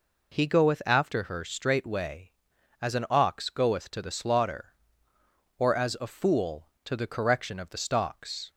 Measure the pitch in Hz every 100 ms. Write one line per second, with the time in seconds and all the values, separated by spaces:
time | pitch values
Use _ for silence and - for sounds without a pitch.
0 | _ _ _ - 151 170 151 147 - 127
1 | 151 117 95 87 82 - 131 135 120 101
2 | 85 76 95 _ _ _ _ _ 120 120
3 | 117 139 110 - - - 123 95 - -
4 | 92 - 117 120 110 71 - _ _ _
5 | _ _ _ _ _ _ 123 120 123 -
6 | 123 - 196 139 87 78 _ _ - 120
7 | 117 - 113 123 - 95 90 - - 120
8 | 87 - - - -